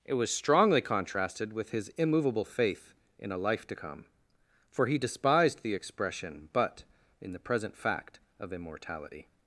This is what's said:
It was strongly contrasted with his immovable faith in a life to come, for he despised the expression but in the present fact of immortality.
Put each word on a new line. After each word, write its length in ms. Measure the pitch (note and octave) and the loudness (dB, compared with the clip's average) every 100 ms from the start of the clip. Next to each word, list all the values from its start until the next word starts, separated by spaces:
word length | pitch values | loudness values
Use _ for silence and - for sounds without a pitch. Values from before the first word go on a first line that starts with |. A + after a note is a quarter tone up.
It 80 | - | -2
was 180 | C3 A2+ | 0 0
strongly 480 | - - D#3 G#3+ D3 | 0 4 6 8 4
contrasted 720 | - G#2 F2 G2 F#2+ - G#2+ | 4 -2 0 -2 -2 -2 -6
with 180 | A2 G#2+ | -4 -4
his 180 | A2+ G2+ | -4 -4
immovable 560 | - D#3+ D#3 C#3 A2 | -2 2 4 2 0
faith 480 | G2 - A2 F2 - _ _ _ | -2 0 0 0 -12 _ _ _
in 120 | G2+ | -6
a 60 | F#2 | -2
life 300 | G2+ A2 - | 0 -2 -4
to 80 | |
come, 320 | A2 E2 D2 - _ _ _ _ _ _ | -10 -10 -14 -20 _ _ _ _ _ _
for 160 | - B2 | 0 2
he 100 | D3 | 2
despised 640 | B2 - C3+ D#3 D#3+ - | -2 0 4 6 4 0
the 120 | A2 | -4
expression 760 | G2 - - G2 - F2 D2+ D#2 | -4 -6 -4 -4 -4 -12 -12 -2
but 300 | B2 A2+ - - _ _ _ | 0 0 -4 -20 _ _ _
in 140 | G2 | -12
the 60 | F2+ | -12
present 360 | - A#2+ G#2 | -4 -2 -2
fact 440 | - A2+ F2 - - _ _ | -4 -2 -2 -8 -20 _ _
of 140 | F#2 | -10
immortality. 760 | F2+ E2+ D2+ - D#2+ D2 D2+ - _ | -8 -10 -12 -10 -10 -10 -16 -20 _